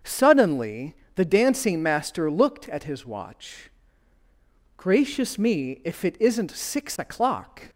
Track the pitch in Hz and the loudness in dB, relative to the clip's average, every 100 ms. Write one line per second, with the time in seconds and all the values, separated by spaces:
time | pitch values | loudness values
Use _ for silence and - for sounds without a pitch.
0 | - - 269 277 202 139 113 107 143 - | -10 2 6 6 6 0 -4 -8 -12 -14
1 | _ - 175 196 254 254 220 165 160 147 | _ -4 2 4 4 2 0 0 0 0
2 | 147 - 156 156 277 - - 147 156 135 | -4 -4 -2 2 0 0 -10 -10 -8 -12
3 | 123 104 90 - - - - _ _ _ | -10 -12 -12 -16 -20 -20 -20 _ _ _
4 | _ _ _ _ _ _ _ _ 180 214 | _ _ _ _ _ _ _ _ 2 2
5 | 277 - 247 - 226 180 127 135 165 - | 2 -2 -4 0 0 0 -4 -8 -10 -4
6 | 185 - 226 226 180 - - 294 - - | -4 2 0 2 -6 -8 -8 -8 -8 -10
7 | 180 - 247 147 - - - | -10 -2 -2 -2 -10 -20 -20